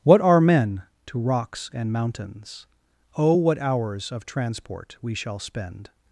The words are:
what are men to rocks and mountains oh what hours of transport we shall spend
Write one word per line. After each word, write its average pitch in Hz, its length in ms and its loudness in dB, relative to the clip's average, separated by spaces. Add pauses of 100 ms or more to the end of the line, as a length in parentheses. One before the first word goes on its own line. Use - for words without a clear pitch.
what 180 160 8
are 175 220 6
men 120 400 4 (260)
to 123 120 -8
rocks 120 540 -4
and 113 180 -4
mountains 110 760 -8 (500)
oh 156 180 4
what 165 240 2
hours 113 540 -4
of 120 140 -10
transport 113 760 -8
we 117 140 -6
shall 101 240 -10
spend 95 500 -12 (220)